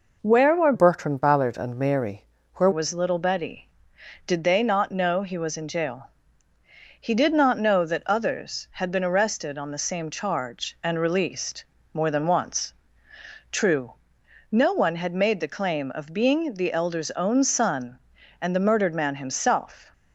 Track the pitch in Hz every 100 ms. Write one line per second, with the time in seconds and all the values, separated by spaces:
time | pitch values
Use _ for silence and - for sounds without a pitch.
0 | _ _ 208 233 277 339 311 240 175 165
1 | 151 139 147 143 127 113 123 123 139 139
2 | 113 98 _ _ _ - 185 160 156 175
3 | 180 175 180 190 156 - _ _ _ _
4 | - - - 170 170 190 240 196 208 190
5 | 180 175 196 180 160 160 156 170 151 123
6 | - _ _ _ _ _ _ - - -
7 | - 220 302 311 269 220 214 190 160 160
8 | - 214 214 135 - - - - 185 185
9 | 180 185 214 - 156 143 143 147 - 180
10 | 160 - 208 156 127 - - - 170 165
11 | 165 185 170 - - - - _ _ 156
12 | 160 147 160 175 - - - _ _ _
13 | _ - - - _ - 202 147 120 -
14 | _ _ _ - _ 214 311 392 180 165
15 | 175 180 202 202 156 - 190 151 135 -
16 | 151 170 247 302 320 190 180 165 175 170
17 | 151 170 185 254 269 - 214 139 123 123
18 | _ _ - _ 175 180 196 220 190 160
19 | 147 139 131 - 247 196 - - - _
20 | _